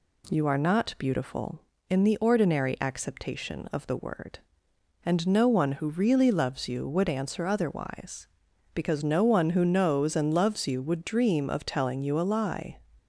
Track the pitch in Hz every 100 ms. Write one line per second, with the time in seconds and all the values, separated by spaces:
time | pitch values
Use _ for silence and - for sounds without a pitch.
0 | _ _ - 156 151 139 160 214 - -
1 | 131 131 135 - - 160 _ _ _ 185
2 | 202 208 226 240 196 151 131 - 135 -
3 | - - - 127 - - - - - 127
4 | - - - - _ _ _ _ _ _
5 | - 175 170 202 247 220 139 139 151 160
6 | 214 262 262 185 127 135 - 123 135 160
7 | 190 135 139 - 175 208 165 - - -
8 | - - - _ _ _ _ - 160 147
9 | 151 156 233 214 160 175 175 185 180 143
10 | 151 160 151 160 208 208 - 127 139 165
11 | - 220 247 156 139 151 - 156 131 131
12 | 139 151 185 220 208 - - - - -